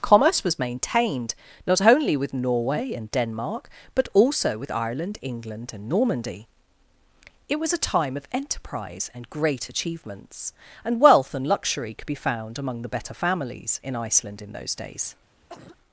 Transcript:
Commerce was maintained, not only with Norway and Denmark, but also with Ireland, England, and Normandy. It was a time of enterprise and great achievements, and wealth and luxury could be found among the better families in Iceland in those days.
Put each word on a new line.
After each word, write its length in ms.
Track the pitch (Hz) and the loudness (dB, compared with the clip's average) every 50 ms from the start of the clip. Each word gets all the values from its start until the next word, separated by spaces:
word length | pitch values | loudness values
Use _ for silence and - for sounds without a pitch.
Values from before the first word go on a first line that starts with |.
Commerce 420 | - - 208 214 262 330 381 - - | 6 6 6 8 8 4 2 2 -2
was 160 | 180 - - | -2 -2 -2
maintained, 760 | - - - - - - - 233 240 214 147 123 120 113 - - - - - - - | -4 -4 -4 -6 -6 0 0 0 2 2 -2 -2 -4 -4 -8 -10 -14 -20 -20 -8 0
not 140 | - 185 - | 0 0 6
only 360 | 196 220 247 311 302 214 151 | 8 8 8 8 6 2 2
with 160 | 135 139 139 - | 0 0 -2 -2
Norway 600 | 127 123 127 123 120 117 123 147 185 262 269 202 | -2 0 2 2 2 2 0 0 0 -2 -4 -6
and 180 | 131 110 104 | -6 -6 -2
Denmark, 580 | - 131 120 113 110 110 117 143 208 277 - - - - - - _ | 0 0 0 0 -2 -4 -4 -4 -4 -6 -10 -14 -20 -20 -20 -2 _
but 160 | - 262 - - | -2 -2 4 6
also 440 | 196 233 269 285 - - 147 110 | 6 6 6 4 0 0 -2 -2
with 140 | 110 127 - | -2 -6 -4
Ireland, 480 | - 113 113 113 120 135 170 196 208 - | -2 -2 -2 -2 -2 -4 -4 -6 -6 -8
England, 500 | - 135 123 117 113 110 107 110 120 - - | -8 -8 -6 -6 -6 -8 -8 -8 -8 -10 -10
and 140 | 101 101 | -10 -4
Normandy. 600 | 113 151 208 254 240 165 120 110 113 92 101 110 _ _ _ _ _ _ _ _ _ _ _ _ _ _ _ - - _ _ _ - | 0 2 2 2 2 0 -2 -4 -6 -8 -10 -14 _ _ _ _ _ _ _ _ _ _ _ _ _ _ _ -20 -20 _ _ _ -4
It 100 | 285 302 | -4 -2
was 140 | 320 320 349 | 0 -2 -2
a 140 | 330 - | -2 -2
time 300 | - - 180 151 135 131 | 0 2 0 0 0 -4
of 80 | 143 - _ | -6 -6 _
enterprise 800 | - 269 277 - - - - - - 117 104 95 90 98 - - - | -6 -6 -6 -6 -10 -10 -8 -8 -8 -8 -8 -8 -8 -10 -10 -10 -10
and 160 | 123 120 - | -14 -14 -10
great 400 | - 151 151 156 143 123 - - | -4 0 0 0 0 -2 -6 -8
achievements, 840 | 113 - - 170 165 165 - 107 101 98 - - - - - - _ _ - - - - - | -8 -6 -4 -4 -6 -6 -10 -12 -12 -12 -14 -18 -16 -12 -12 -12 _ _ -20 -20 -20 -8 -4
and 180 | 220 240 226 | -2 2 8
wealth 340 | 269 294 220 143 127 - - | 10 10 10 10 6 2 -4
and 100 | 135 131 | -4 0
luxury 480 | 147 202 208 - - - 151 123 110 110 | 0 0 0 0 -4 -4 -4 -6 -6 -8
could 140 | - - | -10 -6
be 80 | - 147 | -6 -8
found 420 | - - 143 120 113 113 110 113 | -2 -2 -2 -2 -2 -6 -8 -8
among 240 | 143 139 131 120 117 | -6 -6 -4 -4 -6
the 140 | 117 113 - | -6 -6 -6
better 180 | 113 - - 123 | -8 -8 -10 -8
families 640 | - - 175 185 175 139 120 110 101 95 113 - - - | -4 -2 -2 -2 -2 -4 -6 -8 -8 -6 -6 -6 -6 -6
in 120 | 135 127 | -6 -6
Iceland 460 | 120 117 110 - - - 104 101 98 | -4 -4 0 0 0 0 -2 -12 -12
in 120 | 104 101 | -12 -12
those 240 | 107 - - - - | -12 -10 -8 -8 -8
days. 400 | - 104 104 - - - - - _ _ _ _ _ _ _ 349 - - - 349 _ _ _ | -8 -10 -12 -10 -10 -10 -10 -12 _ _ _ _ _ _ _ -20 -20 -20 -20 -20 _ _ _